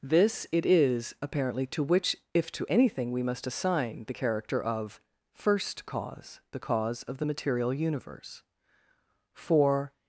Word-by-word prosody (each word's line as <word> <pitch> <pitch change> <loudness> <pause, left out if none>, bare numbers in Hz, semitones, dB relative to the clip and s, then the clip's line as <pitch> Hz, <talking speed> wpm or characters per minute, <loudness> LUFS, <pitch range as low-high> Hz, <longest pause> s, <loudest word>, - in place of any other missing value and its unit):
This 170 +11 +3
it 165 0 +1
is 130 -9 +4
apparently 135 -2 -2
to 150 +3 -2
which 180 +5 +2 0.2
if 165 -1 +1
to - - -4
anything 175 - +3
we 125 0 -1
must 125 0 -3
assign 130 -6 -1
the 130 - -6
character 110 -4 -2
of 110 -2 -4 0.3
First 205 -2 -1
Cause, - - -8
the - - -7
cause 115 +1 -2
of 130 +2 -8
the 150 - -2
material 130 -5 -1
universe. 150 -1 -5 0.9
For 140 -3 +2
140 Hz, 145 wpm, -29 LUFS, 125-160 Hz, 0.9 s, is